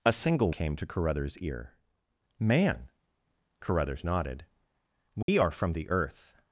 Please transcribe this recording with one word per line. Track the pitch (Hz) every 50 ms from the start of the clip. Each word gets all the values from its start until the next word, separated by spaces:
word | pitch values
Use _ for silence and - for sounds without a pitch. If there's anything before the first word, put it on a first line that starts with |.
| _
A | 120
single | 117 - - 165 170 143 117 87
came | 78 - 85 76 73
to | - 80
Carruthers' | - - 92 85 80 76 73 71 71 -
ear | - 87 78 65 58 60 - _ _ _ _ _ _ _ _ _ _ _ _ _
"Man?" | _ 110 110 120 160 196 160 76 58 62 - _ _ _ _ _ _ _ _ _ _ _ _ _ _
Carruthers | - - 95 82 73 69 67 69 -
nodded. | 85 90 90 78 69 65 67 - _ _ _ _ _ _ _ _ _ _ _ _ _ _
"We | 107 107 - 202 226
are | 202 85 -
from | - 104 87
the | 82 85 76 -
earth." | 90 92 78 73 - - - - _ _ _ _